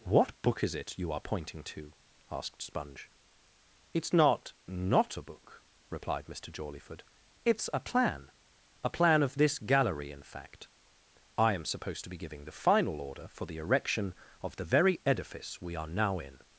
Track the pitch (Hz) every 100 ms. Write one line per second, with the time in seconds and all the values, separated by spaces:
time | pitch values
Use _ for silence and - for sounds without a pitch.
0 | 90 117 254 - 123 - 95 78 - -
1 | 85 76 - 98 76 80 - - 73 -
2 | _ _ _ 67 - - - 82 71 69
3 | - _ _ _ _ _ _ _ _ 165
4 | - 175 147 120 - _ - 90 92 143
5 | 240 - 73 78 - - _ _ _ 80
6 | - 71 69 73 - 82 73 71 - 82
7 | - _ _ _ 233 226 - 135 - 247
8 | 233 71 69 _ _ _ _ _ 127 -
9 | 170 156 139 139 147 - 104 135 117 76
10 | 71 71 - 69 73 - - _ _ _
11 | _ _ _ - 113 95 78 101 - -
12 | 87 87 85 73 73 - - 214 123 76
13 | 69 67 82 - 82 80 80 131 - -
14 | 98 - - - 92 - 82 127 190 185
15 | 139 107 78 - - - 87 82 78 87
16 | 107 92 69 65 -